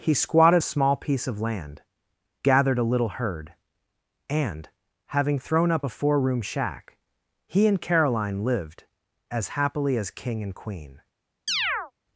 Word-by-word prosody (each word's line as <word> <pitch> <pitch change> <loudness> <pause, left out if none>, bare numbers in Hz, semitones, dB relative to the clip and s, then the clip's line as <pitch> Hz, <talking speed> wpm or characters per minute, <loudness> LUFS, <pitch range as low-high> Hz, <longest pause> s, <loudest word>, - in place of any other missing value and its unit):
He 155 - +2
squatted 165 +4 +6
a 170 - +1
small 140 -1 +2
piece 135 -3 -2
of 105 -4 -5
land, 90 -10 -5 0.6
gathered 135 -1 +4
a 115 -1 +1
little 120 -4 0
herd, 85 -10 -5 0.8
and, 120 - -3 0.4
having 145 0 0
thrown 165 +5 +1
up 155 -4 0
a 140 - -2
four 145 +5 +1
room 130 -2 +1
shack, 105 - -5 0.5
he 205 +4 +3
and 200 -3 +3
Caroline 120 - +1
lived 105 -10 -3 0.5
as 115 -3 -3
happily 145 -2 0
as 100 -4 -4
king 115 -3 -6
and 100 -2 -7
queen. 75 -10 -11
130 Hz, 145 wpm, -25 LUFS, 105-145 Hz, 0.8 s, squatted